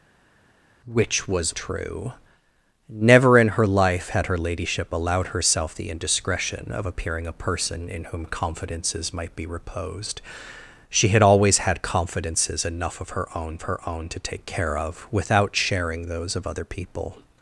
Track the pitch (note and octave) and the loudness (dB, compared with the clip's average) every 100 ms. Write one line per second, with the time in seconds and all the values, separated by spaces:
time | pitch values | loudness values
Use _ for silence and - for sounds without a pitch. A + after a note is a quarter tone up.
0 | _ _ _ _ _ _ _ _ A#2+ A2+ | _ _ _ _ _ _ _ _ -2 2
1 | G2+ - - F#2 E2 - - - G1+ E2+ | 2 0 0 0 0 -4 -6 -6 -4 -6
2 | B2 - _ _ _ _ _ _ - A2 | -8 -12 _ _ _ _ _ _ -16 2
3 | A2 B2 B2+ A#2+ A2+ G#2+ G#2+ G2 F#2+ F2+ | 8 10 10 8 8 4 4 4 4 2
4 | - G2+ F2 F2+ E2 E2+ F2 - F2 E2+ | -2 -2 0 -2 -2 -4 -4 -4 -4 -2
5 | E2+ F2+ F#2 F2+ - F2+ D#2+ - F#2+ E2 | 0 0 0 0 2 0 -2 -6 -10 -6
6 | F2 - - F2+ - - G#2 A2+ G2 - | -2 -2 -2 -2 -4 -6 -8 -6 -6 -6
7 | F2 E2 E2 - - F2 - E2+ E2+ E2 | -4 -4 -6 -6 -4 -2 -4 -6 -8 -10
8 | E2 E2+ D#2+ - F2 E2 - E2 - E2 | -8 -10 -8 -4 -4 -4 -8 -6 -4 -4
9 | E2 F2 E2+ - D#2+ E2+ - F2 F2 F#2+ | -6 -8 -8 -10 -10 -10 -10 -10 -8 -8
10 | G#2+ - - - - - - - - - | -10 -12 -14 -16 -16 -18 -20 -20 -4 2
11 | G#2+ G#2+ G2+ G2+ G2+ F#2+ - E2+ - F#2 | 4 8 8 8 6 4 2 -2 -2 -2
12 | F2 F#2 E2 D#2+ - E2 - E2+ E2+ - | -2 -4 -4 -2 -2 -2 -4 -4 -6 -6
13 | F#2 - - F2 D#2+ E2 - F#2 - E2 | -8 -6 -6 -6 -8 -8 -6 -6 -6 -6
14 | E2 F#2+ - F#2+ - - E2 D2 D#2+ E2+ | -8 -8 -8 -10 -8 -2 -2 -2 -4 -8
15 | - G#2 - G#2 G2+ - - F#2+ E2+ E2 | -4 -2 4 4 4 0 0 0 -2 -4
16 | E2+ E2+ F2 F#2 E2+ D#2 E2 - F2+ F2 | -6 -6 -4 -6 -6 -8 -8 -10 -10 -8
17 | E2 - _ _ | -10 -12 _ _